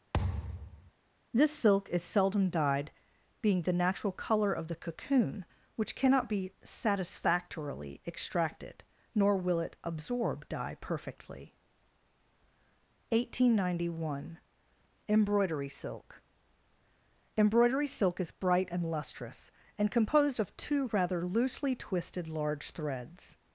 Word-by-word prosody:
This 295 +6 +5
silk 200 -9 +4
is 175 -1 0
seldom 195 0 +3
dyed, 145 -3 +1 0.5
being 200 -6 +3
the 180 - +1
natural 185 +3 +1
colour 210 0 +1
of 165 -1 -4
the 170 - -4
cocoon, 200 - -1 0.3
which 220 - -1
cannot 265 -2 +4
be 195 -3 -2
satisfactorily 170 - -2
extracted; - - -3 0.3
nor 200 -1 +4
will 180 -2 +1
it 165 - -6
absorb 170 +9 -3
dye - - -4
perfectly. - - -8 1.6
Eighteen 245 +1 +4
ninety 170 -4 -1
one. 150 +3 -6 0.7
Embroidery 200 -9 +2
Silk. - - -9 1.2
Embroidery 240 +7 +5
silk 190 -9 0
is 180 -3 -3
bright 180 0 +2
and 170 -1 -2
lustrous, 130 -5 -7 0.3
and 210 0 +3
composed 255 +3 +3
of 200 - -3
two 280 -3 0
rather 180 -4 0
loosely 255 +6 0
twisted 180 -4 -4
large 150 -2 -3
threads. 150 +2 -7
185 Hz, 110 wpm, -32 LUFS, 165-220 Hz, 1.6 s, This